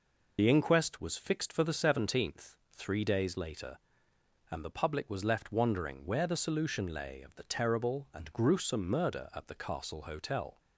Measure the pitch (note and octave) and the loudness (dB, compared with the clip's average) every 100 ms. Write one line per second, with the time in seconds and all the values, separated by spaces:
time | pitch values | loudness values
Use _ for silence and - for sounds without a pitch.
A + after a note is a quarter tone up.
0 | _ _ _ - G#2+ D3+ - E3 - - | _ _ _ 4 6 6 6 4 4 -6
1 | E2 - - F#3+ - - D#3+ D#3 D#3 C3+ | -8 -8 -2 -2 -2 0 0 2 2 2
2 | G#2 B2+ F2+ - - - _ - - G2+ | 2 0 0 -6 -20 -20 _ -12 -2 0
3 | G#2 G2 F#2+ E2+ E2 D2 B1+ C2+ _ _ | 2 2 2 -2 -6 -8 -12 -14 _ _
4 | _ _ _ _ _ F2 D#2 - E3 C#3+ | _ _ _ _ _ -8 -6 -2 0 0
5 | - G2 G#2+ A2 - G#2+ A#2+ F#2+ D#2 C2+ | -4 -2 2 0 0 2 4 2 -2 -6
6 | D2 A#2+ E3+ F3 - D#3 D#3+ - F#2 D2+ | -2 0 0 -2 -2 -2 -2 -2 -2 -4
7 | C#2 C2+ C2+ - - - A#2 A#2 A#2+ C#3 | -6 -10 -16 -18 -8 0 2 2 0 -2
8 | C#3 D#2 D#2+ - A#2+ F3+ - A#2+ F2+ C3 | -8 -14 -10 2 4 4 0 -2 0 2
9 | E3+ C2+ C2 - - - - D2+ - D#2+ | 0 -2 -8 -12 -10 -10 -6 -6 -6 -10
10 | D2+ D#2 - C3+ D2 _ _ | -8 -10 -4 -4 -4 _ _